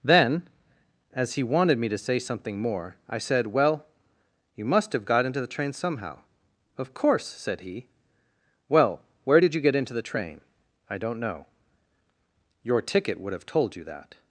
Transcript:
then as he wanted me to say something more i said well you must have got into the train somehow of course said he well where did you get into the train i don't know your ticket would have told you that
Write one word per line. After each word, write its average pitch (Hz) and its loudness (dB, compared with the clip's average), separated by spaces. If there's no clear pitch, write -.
then 151 4
as 127 -4
he 139 0
wanted 151 4
me 117 -2
to 104 -2
say 127 -2
something 110 -6
more 98 -4
i 113 -8
said 123 0
well 143 0
you 107 -8
must 202 2
have 113 -4
got 120 2
into 131 -4
the 120 -6
train 143 -6
somehow 113 -8
of 131 -10
course - 2
said - -8
he 95 -12
well 131 4
where 151 6
did 170 4
you 160 0
get 139 4
into 131 -2
the 117 -4
train 82 -8
i 101 -6
don't 113 -4
know 98 -6
your 117 2
ticket 151 -2
would 98 -8
have 87 -10
told 139 0
you 87 -12
that 76 -14